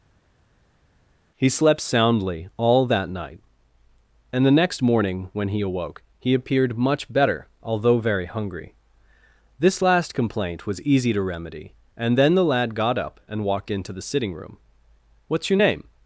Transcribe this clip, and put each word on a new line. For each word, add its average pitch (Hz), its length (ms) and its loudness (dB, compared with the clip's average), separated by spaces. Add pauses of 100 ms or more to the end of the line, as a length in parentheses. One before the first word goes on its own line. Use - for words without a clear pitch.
(1400)
He 131 140 2
slept 151 300 2
soundly 98 760 0
all 120 300 4
that 98 240 0
night; 87 300 -10 (920)
and 131 140 2
the 135 60 6
next 160 320 2
morning, 98 480 0
when 104 160 -2
he 104 140 -2
awoke, 90 420 -6 (160)
he 127 120 0
appeared 131 460 0
much 131 340 -2
better, 113 360 0 (120)
although 113 380 0
very 104 280 -2
hungry. 92 500 -10 (840)
This 180 240 2
last 180 320 0
complaint 101 540 -4
was 95 140 -4
easy 131 300 2
to 101 100 0
remedy, 82 520 -8 (240)
and 117 180 0
then 147 200 6
the 185 80 4
lad 123 320 -2
got 113 240 0
up, 78 280 -10
and 107 160 -6
walked 98 280 -2
into 98 200 -6
the 92 100 -10
sitting 123 300 -4
room. - 260 -14 (680)
"What's - 240 -4
your 196 80 4
name?" 160 300 2 (200)